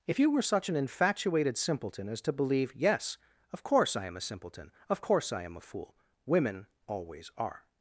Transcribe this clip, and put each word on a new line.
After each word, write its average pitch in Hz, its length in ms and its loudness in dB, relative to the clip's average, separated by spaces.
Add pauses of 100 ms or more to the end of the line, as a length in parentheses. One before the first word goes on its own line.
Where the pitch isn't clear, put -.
If 160 120 2
you 294 120 6
were 285 100 4
such 202 280 0
an 175 80 0
infatuated 156 800 2
simpleton 104 500 -2
as 110 140 -6
to 156 100 0
believe" 135 440 2
"Yes; 170 420 0 (340)
of - 120 -12
course - 320 4
I 98 100 -4
am 87 120 -8
a 87 40 -8
simpleton; 87 500 -12 (160)
of 196 140 -2
course - 340 0
I 92 100 -4
am 87 140 -10
a 82 40 -12
fool; - 340 -12 (300)
women 120 420 0 (200)
always 85 500 -8
are." - 300 -6 (140)